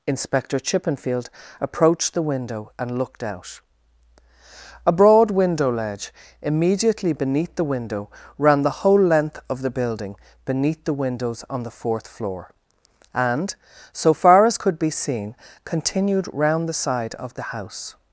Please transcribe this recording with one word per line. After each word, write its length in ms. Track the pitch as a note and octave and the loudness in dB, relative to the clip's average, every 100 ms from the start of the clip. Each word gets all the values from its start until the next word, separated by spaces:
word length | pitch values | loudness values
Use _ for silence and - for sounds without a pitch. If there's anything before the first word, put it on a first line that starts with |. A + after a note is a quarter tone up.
| - | -4
Inspector 500 | C3+ - C3+ - C3+ | -6 -2 -2 -2 -4
Chippenfield 680 | - F#3 - C#3 C3 B2 A#2+ - - - | -2 -2 -2 -4 -2 -4 -6 -18 -20 -10
approached 540 | C#3 - E3 E3+ - | -8 4 4 4 -2
the 80 | F3 | -2
window 500 | D#3 C3+ A#2+ A2 G#2+ - | -2 -4 -4 -8 -10 -8
and 180 | B2 B2 | -6 -4
looked 260 | B2+ _ | -6 _
out. 380 | A2+ F#2 - - _ _ _ _ _ _ _ _ - - - - | -8 -8 -14 -20 _ _ _ _ _ _ _ _ -20 -20 -20 -2
A 60 | F3+ | -2
broad 380 | E3+ G#3 A3 A3 | 6 8 8 6
window 420 | F#3+ F#3 D#3+ C3+ | 2 0 2 0
ledge 400 | A#2 A2 G2+ - - - _ | 0 -4 -6 -12 -16 -20 _
immediately 720 | D3 D3+ E3+ G3 A3+ G#3 F3+ | -2 0 2 2 2 0 -2
beneath 420 | D3 C3+ C#3 F3 | -2 0 0 -2
the 80 | - | -4
window 460 | D3+ C3 A2+ G#2 G#2 - - - | -2 -4 -4 -6 -8 -16 -20 2
ran 240 | D3 C#3+ | 4 4
the 200 | C#3 - | 2 0
whole 180 | G3 G3+ | 2 4
length 380 | F3+ D#3 D3+ - - | 4 4 0 -10 -8
of 140 | C3 | -4
the 80 | C3 | -4
building 460 | B2+ A#2+ A2 G2 G2+ - _ | -2 -2 -4 -8 -10 -20 _
beneath 400 | - C3 C#3+ D#3+ | -4 0 0 -2
the 80 | - | -4
windows 520 | C#3+ C3 B2 A#2+ A#2 - | -4 -4 -4 -6 -6 -8
on 100 | B2 | -8
the 160 | A#2+ - | -8 -6
fourth 300 | A#2+ A2+ - | -4 -4 -6
floor, 420 | - G#2+ F#2 - _ _ _ _ _ _ | -8 -6 -6 -12 _ _ _ _ _ _
and, 420 | - B2 B2+ G3 - _ - - | -4 -2 -2 -4 -10 _ -20 -20
so 180 | - D#3+ | 0 0
far 320 | D#3+ F3+ F#3 | 4 6 8
as 120 | A3+ | 6
could 240 | - G3 D#3+ | 2 -2 0
be 120 | D#3 | -4
seen, 440 | - - A#2+ G#2 - - - | -4 -6 -6 -6 -12 -20 -20
continued 640 | - E3 - F#3+ G3 F#3+ F3+ | -6 -4 -2 -2 0 0 -2
round 360 | C3+ D3+ D#3+ E3 | -2 0 0 -2
the 100 | D#3+ | -4
side 360 | D3+ B2 A2+ | -4 -4 -4
of 180 | - A#2+ | -8 -12
the 180 | - A#2+ | -10 -10
house. 440 | A2+ G2+ - - - _ | -10 -10 -12 -16 -18 _